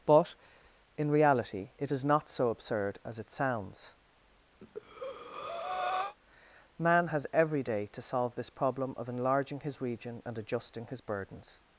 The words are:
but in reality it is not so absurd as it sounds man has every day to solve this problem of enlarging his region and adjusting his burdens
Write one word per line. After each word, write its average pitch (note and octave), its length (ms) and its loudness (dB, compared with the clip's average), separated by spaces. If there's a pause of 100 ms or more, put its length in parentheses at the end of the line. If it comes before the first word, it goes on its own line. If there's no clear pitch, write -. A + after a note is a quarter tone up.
but D#3 300 8 (600)
in D3 140 0
reality C3 640 4
it C#3+ 140 -4
is C3 120 0
not D3 260 4
so B2+ 200 2
absurd G#2 560 -2
as A2 140 -10
it G#2+ 100 -12
sounds A#2 680 -4 (2750)
man E3+ 320 4
has C#3+ 260 -2
every D3+ 300 4
day G#2+ 240 -2
to - 140 -10
solve B2 340 0
this A#2+ 140 -6
problem C3 480 -2
of A#2+ 120 -6
enlarging C3 520 0
his C#3+ 200 -6
region A#2+ 420 -6
and A#2 140 -6
adjusting A2+ 500 -6
his B2 140 -8
burdens - 600 -8 (160)